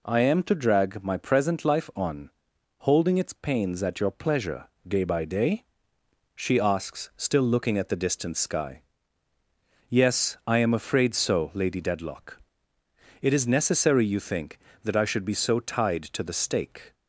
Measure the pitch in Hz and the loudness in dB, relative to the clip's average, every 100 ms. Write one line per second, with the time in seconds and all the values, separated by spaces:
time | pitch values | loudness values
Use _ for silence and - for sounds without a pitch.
0 | - 117 127 170 175 180 120 101 98 101 | 0 2 4 2 0 0 4 4 2 -2
1 | 98 92 - 135 143 165 156 151 - - | -4 -6 2 2 2 -2 0 0 -4 -6
2 | 90 73 71 _ _ _ _ _ - 151 | -6 -6 -14 _ _ _ _ _ 2 4
3 | 165 185 180 - 143 127 95 90 95 - | 4 0 -2 -8 -4 -2 -2 -2 -4 -2
4 | 101 - 160 147 95 65 - _ 90 98 | -4 -2 -2 -2 -2 -8 -12 _ -2 -2
5 | 90 85 80 95 123 214 _ _ _ _ | 0 -2 -2 -2 0 -2 _ _ _ _
6 | _ _ _ - - 123 104 98 - - | _ _ _ -14 0 2 4 0 -4 -14
7 | - - - 143 127 120 123 104 92 90 | -16 -10 0 2 4 2 2 -2 -2 -2
8 | 90 - 87 82 - 80 71 69 _ _ | -2 -4 -6 -6 -4 -4 -6 -12 _ _
9 | _ _ _ _ _ _ _ _ _ 123 | _ _ _ _ _ _ _ _ _ 4
10 | 127 - - - - 117 117 113 - 135 | 4 2 -4 -6 0 2 2 0 0 2
11 | 127 - - 92 76 98 95 90 87 85 | 2 0 0 0 0 -2 -2 -2 -4 -4
12 | 80 71 - - _ _ _ _ _ _ | -6 -12 -18 -20 _ _ _ _ _ _
13 | - - 135 143 120 131 - - 156 135 | -20 -4 0 0 2 0 2 0 4 4
14 | 107 98 - 92 73 - - - 107 104 | 2 0 -2 -6 -6 -16 -20 -8 -2 0
15 | 107 110 95 101 - 117 - - 107 82 | 0 -2 -2 -2 0 0 0 -2 0 -2
16 | - - 85 82 - 127 69 - - _ | -6 -8 -6 -6 -2 -2 -4 -14 -20 _